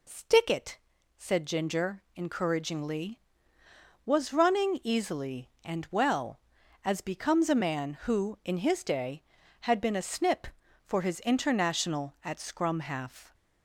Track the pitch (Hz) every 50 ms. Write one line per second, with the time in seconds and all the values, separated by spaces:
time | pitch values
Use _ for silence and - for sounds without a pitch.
0 | _ - - - - _ - 453 453 - 185 139 - - - _ _ _ _ _
1 | _ _ _ _ - - 196 175 156 139 165 160 160 160 160 165 175 190 202 196
2 | _ _ _ 175 175 170 - - 185 165 165 160 160 - 170 151 147 147 156 156
3 | 165 196 233 _ _ _ _ _ _ _ _ _ _ - - - - - _ _
4 | _ 226 277 311 262 - 262 302 330 359 370 403 392 392 370 - - 220 226 233
5 | 202 - 170 143 135 135 131 127 131 _ _ _ - - 165 165 165 - - 202
6 | 262 285 214 143 127 113 - _ _ _ _ _ _ _ - _ - 190 202 185
7 | - 190 185 - - 294 320 330 330 311 302 240 196 165 156 147 143 143 147 -
8 | - - 233 202 196 208 214 _ _ - 180 175 190 302 370 - - - 151 135
9 | 123 127 139 156 _ _ _ _ _ - _ _ - - 233 208 214 226 208 190
10 | 180 - - - 330 370 - - - - - _ _ _ _ _ _ _ - 190
11 | 175 190 165 - - 233 247 254 - 294 254 208 175 170 165 - - 175 156 143
12 | 143 143 _ _ - 175 160 - - - - - 180 165 165 165 147 143 143 131
13 | 127 123 - - - - _ _ _ _ _ _